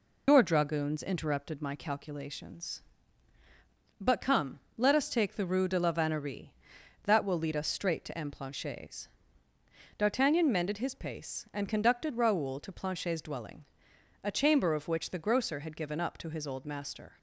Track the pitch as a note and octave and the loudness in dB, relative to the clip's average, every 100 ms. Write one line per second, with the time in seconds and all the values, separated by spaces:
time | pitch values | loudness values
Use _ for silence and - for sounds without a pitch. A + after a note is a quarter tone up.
0 | _ _ - C#4+ G3+ D#3 D3 D3 C#3+ D3+ | _ _ 8 8 8 2 2 0 0 -2
1 | - F3 D#3 C#3+ - D3 D3 C#3+ D#3+ D3 | -2 -2 0 -2 -4 -6 -6 -6 -6 -6
2 | - C#3+ C#3 - D#3+ E3 - - - _ | -6 -10 -8 -10 -12 -12 -10 -10 -14 _
3 | _ _ _ _ - - _ _ _ _ | _ _ _ _ -20 -20 _ _ _ _
4 | G3 B3 - A#3 C#3 - _ - B3+ D4 | 0 2 4 2 2 -8 _ 0 4 4
5 | - A#3+ G#3 - F3+ F#3 F#3 F3+ F3 E3 | 2 0 0 -2 0 0 2 2 2 2
6 | D#3+ D#3 C#3+ - - _ - - - _ | 0 0 -4 -10 -14 _ -20 -20 -20 _
7 | - G#3+ G3 F3 D#3 D3+ - - G3 E3 | 2 2 4 0 0 -2 -2 -2 -2 -2
8 | - - D3 C#3+ C3+ C3+ D3 - - - | -4 -6 -6 -6 -8 -6 -8 -8 -10 -14
9 | - _ _ _ _ _ _ - - - | -14 _ _ _ _ _ _ -20 -20 0
10 | G#3 - C#4 E4 D#4+ G3 F3 G3+ C4 - | 0 4 4 6 4 4 0 -2 -4 -4
11 | D3 G#2 - - - G#3 G3+ G#3+ A3 B3 | -6 -6 -8 -8 -6 -6 -2 2 2 2
12 | D#4 A#3 A#3 F#3+ C3+ C3+ - - F#3+ F3+ | -4 0 2 2 0 -4 -8 -6 -4 -4
13 | F3 E3 D#3+ C3+ G2+ - - _ _ _ | -4 -4 -4 -6 -8 -14 -20 _ _ _
14 | _ _ G#3 - D4 D4+ F#3 D3+ - E3 | _ _ -4 2 4 4 4 0 0 -2
15 | - F3 G3+ B3+ - C#3+ D#3 D#3 D3 D3+ | -2 -4 0 0 0 -6 -8 -6 -4 -2
16 | E3+ - E3 D#3 D3 C3 D3 C#3+ C#3+ - | -4 -4 -8 -6 -6 -6 -6 -8 -8 -12
17 | F#2 - | -16 -18